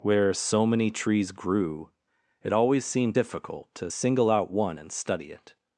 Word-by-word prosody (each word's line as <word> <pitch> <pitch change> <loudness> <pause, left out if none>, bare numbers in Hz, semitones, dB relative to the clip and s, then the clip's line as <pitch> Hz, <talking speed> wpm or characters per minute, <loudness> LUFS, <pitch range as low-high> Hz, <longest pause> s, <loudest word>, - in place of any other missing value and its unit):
Where 100 -1 +3
so 110 +4 +2
many 115 -1 +2
trees 105 -3 0
grew 90 -4 -3 0.5
it - - -5
always 120 +5 +3
seemed 125 -4 0
difficult - - -4
to 90 - -8
single 125 +5 +2
out 105 -4 +2
one 100 -6 -1
and 75 0 -17
study - - -5
it. - - -19
105 Hz, 165 wpm, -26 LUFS, 95-115 Hz, 0.5 s, Where